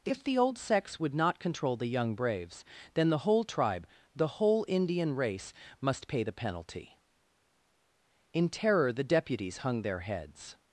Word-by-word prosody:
If 270 Hz, 0 st, -3 dB
the 270 Hz, -2 st, 0 dB
old 250 Hz, 0 st, +4 dB
sex 205 Hz, -9 st, 0 dB
would 155 Hz, -3 st, -1 dB
not 165 Hz, +3 st, +2 dB
control 150 Hz, -8 st, -2 dB
the 120 Hz, -, -3 dB
young 120 Hz, -2 st, -1 dB
braves, 105 Hz, -8 st, -4 dB, 0.3 s
then 160 Hz, 0 st, +5 dB
the 155 Hz, -1 st, +3 dB
whole 215 Hz, +7 st, +4 dB
tribe, 90 Hz, -, -1 dB, 0.3 s
the 160 Hz, -1 st, +2 dB
whole 215 Hz, +6 st, +3 dB
Indian 175 Hz, -5 st, +1 dB
race, 105 Hz, -8 st, -3 dB, 0.3 s
must 135 Hz, -1 st, -2 dB
pay 115 Hz, -, -1 dB
the 110 Hz, 0 st, -3 dB
penalty. 90 Hz, -9 st, -9 dB, 1.3 s
In 170 Hz, +1 st, +3 dB
terror 190 Hz, -, +3 dB
the 140 Hz, -, -2 dB
deputies 125 Hz, -, 0 dB
hung 125 Hz, -4 st, -2 dB
their 100 Hz, -4 st, -3 dB
heads. 80 Hz, -7 st, -9 dB
140 Hz, 160 wpm, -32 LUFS, 110-175 Hz, 1.3 s, then